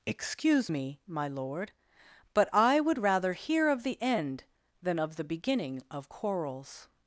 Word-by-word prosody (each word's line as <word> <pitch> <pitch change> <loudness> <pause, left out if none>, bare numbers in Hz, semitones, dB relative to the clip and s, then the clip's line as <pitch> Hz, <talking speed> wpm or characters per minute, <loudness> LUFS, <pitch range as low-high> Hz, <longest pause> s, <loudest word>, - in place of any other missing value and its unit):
"Excuse 310 - +1
me, 140 -2 -5
my 150 -4 -4
lord, 140 +8 -6 0.6
but 205 -2 +6
I 235 +8 +7
would 320 +1 +2
rather 190 -2 +3
hear 310 - +1
of 280 -5 +2
the 260 -4 -4
end 165 - -1 0.4
than 180 -1 -1
of 155 0 -3
the 160 - -5
beginning 165 - -2
of 140 -1 -10
quarrels." 150 -10 -6
180 Hz, 155 wpm, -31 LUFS, -, 0.6 s, I